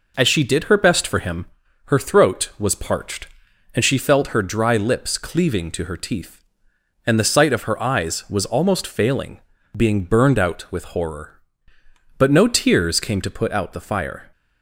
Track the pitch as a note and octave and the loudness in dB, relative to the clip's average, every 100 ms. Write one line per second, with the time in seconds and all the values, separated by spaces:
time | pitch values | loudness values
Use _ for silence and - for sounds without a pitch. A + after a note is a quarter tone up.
0 | _ - B2+ D#3+ B2+ B2 - G#3 F3+ F3 | _ -2 0 2 2 0 2 4 4 2
1 | - G2+ F#2 E2+ - _ _ _ - C#3 | -2 -4 -4 -8 -10 _ _ _ -2 -2
2 | - G3+ B2 - - - G2+ - - G2 | 4 4 4 2 -8 -4 -4 -4 -4 -4
3 | - - - - _ _ _ - - C3 | -4 -14 -16 -20 _ _ _ -2 0 0
4 | - C#3 C#3+ A#2 F#2 G#2+ A2+ A#2 G#2+ B2 | 2 2 2 -2 -2 -2 0 2 0 -2
5 | - - - D#3+ F3 G#2+ E2 - E2+ E2+ | -4 -8 -4 -2 0 -2 -4 -8 -8 -8
6 | - G2 D#2+ - _ _ _ _ _ _ | -8 -8 -10 -20 _ _ _ _ _ _
7 | - A2 G#2 - D3+ A#2 - G#2+ A#2 C3 | -2 0 2 2 2 0 -4 -4 -2 -2
8 | E2 - - G2+ - B2 F#3 F#3 - - | -4 -8 -4 -4 -2 0 0 -2 -4 -2
9 | G#2+ C3+ - - _ _ _ G#2 A2+ G#2 | 0 0 -6 -16 _ _ _ 0 0 0
10 | F2 A2+ C#3 A#2 F2+ - - F2 - F#2 | 2 4 4 4 0 -2 -8 -10 -6 -6
11 | E2 D2+ D2+ _ _ _ _ - - _ | -6 -8 -16 _ _ _ _ -20 -20 _
12 | _ _ C3+ D3 A#3+ - C4 D#3+ E2+ - | _ _ 4 6 4 2 2 2 2 -4
13 | - G2 F#2+ - A2+ G2+ F2 F2 - G#2 | -4 -4 -4 -4 -4 -2 -6 -10 -6 -6
14 | D2 - - _ _ _ | -6 -10 -18 _ _ _